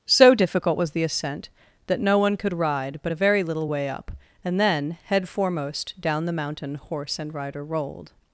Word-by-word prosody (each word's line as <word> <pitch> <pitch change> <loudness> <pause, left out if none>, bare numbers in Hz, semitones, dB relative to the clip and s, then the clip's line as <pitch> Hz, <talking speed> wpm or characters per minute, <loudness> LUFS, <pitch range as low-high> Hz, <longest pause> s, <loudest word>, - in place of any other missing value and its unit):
So 260 -1 +10
difficult 180 -5 +1
was 170 -2 -1
the 165 +1 -1
ascent 145 -2 -3 0.4
that 185 - 0
no 200 0 +4
one 205 0 +3
could 200 -2 -3
ride 150 -3 -2
but 170 - -2
a 165 - -3
very 200 +2 +4
little 160 -2 -3
way 145 -2 -2
up, 135 - -9 0.3
and 180 +1 -2
then, 170 -6 +1
head 195 -3 0
foremost, 175 -8 -3
down 160 -2 -1
the 170 - -2
mountain 150 -2 -5
horse 145 0 -6
and 155 0 -8
rider 145 0 -7
rolled. 155 -2 -6
165 Hz, 195 wpm, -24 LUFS, 145-185 Hz, 0.4 s, So